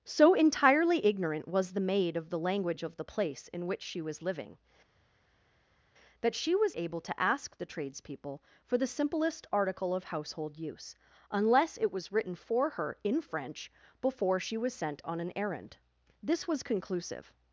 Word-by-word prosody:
So 310 Hz, +4 st, +8 dB
entirely 315 Hz, -, +6 dB
ignorant 170 Hz, -8 st, +1 dB
was 185 Hz, +1 st, 0 dB
the 200 Hz, -, -1 dB
maid 190 Hz, -3 st, +1 dB
of 165 Hz, -1 st, -6 dB
the 170 Hz, -, -3 dB
language 180 Hz, -1 st, -1 dB
of 165 Hz, 0 st, -7 dB
the 155 Hz, -, -7 dB
place 160 Hz, -, -4 dB
in 175 Hz, 0 st, -7 dB
which 190 Hz, -, -4 dB
she 175 Hz, -, -6 dB
was 155 Hz, -1 st, -7 dB
living, 185 Hz, +3 st, -6 dB, 1.6 s
that 235 Hz, 0 st, +2 dB
she 335 Hz, +4 st, +2 dB
was 415 Hz, -2 st, +2 dB
able 170 Hz, 0 st, -4 dB
to -, -, -7 dB
ask 245 Hz, +9 st, +1 dB
the -, -, -7 dB
tradespeople 140 Hz, -1 st, -9 dB, 0.2 s
for 245 Hz, -, +1 dB
the 265 Hz, -, +1 dB
simplest 310 Hz, +4 st, -1 dB
article 190 Hz, -2 st, +1 dB
of 185 Hz, 0 st, -3 dB
household 155 Hz, -1 st, -6 dB
use, 160 Hz, -2 st, -10 dB, 0.4 s
unless 240 Hz, -, +4 dB
it 440 Hz, -2 st, 0 dB
was 190 Hz, +1 st, -7 dB
written 200 Hz, -5 st, 0 dB
for 245 Hz, -, 0 dB
her -, -, -5 dB
in 275 Hz, +11 st, +2 dB
French -, -, -8 dB, 0.3 s
before 205 Hz, -8 st, +1 dB
she 225 Hz, +5 st, -4 dB
was 245 Hz, +2 st, -1 dB
sent 155 Hz, -, -5 dB
on 165 Hz, 0 st, -4 dB
an 175 Hz, +1 st, -5 dB
errand. 200 Hz, -7 st, -5 dB, 0.5 s
This 330 Hz, +3 st, -1 dB
was 305 Hz, -5 st, 0 dB
conclusive. 185 Hz, -5 st, -4 dB
190 Hz, 170 wpm, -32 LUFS, 170-260 Hz, 1.6 s, So